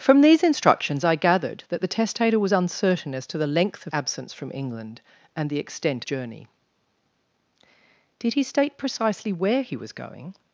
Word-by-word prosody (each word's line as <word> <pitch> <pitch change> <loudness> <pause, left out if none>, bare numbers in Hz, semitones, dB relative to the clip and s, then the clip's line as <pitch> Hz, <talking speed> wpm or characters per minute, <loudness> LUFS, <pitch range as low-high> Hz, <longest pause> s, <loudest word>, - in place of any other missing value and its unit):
From 275 +1 +7
these 315 +2 +8
instructions 290 - +3
I 165 -1 +4
gathered 175 +3 +1
that 175 - -3
the 185 - -2
testator 225 +2 +1
was 200 -1 0
uncertain 180 -4 +1
as 130 0 -8
to - - -7
the 155 - 0
length 170 +7 -1
of 165 - -12
absence 150 -1 -4
from 140 - -11
England 115 -4 -9 0.3
and 150 -2 -3
the 145 - -2
extent 140 -5 -4
journey." 125 -3 -8 1.7
"Did 230 -1 -2
he 280 - +2
state 280 +2 -1
precisely 220 -5 -2
where 200 +9 +1
he 260 - -7
was - - -13
going?" 185 - -14
180 Hz, 170 wpm, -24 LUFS, 145-230 Hz, 1.7 s, these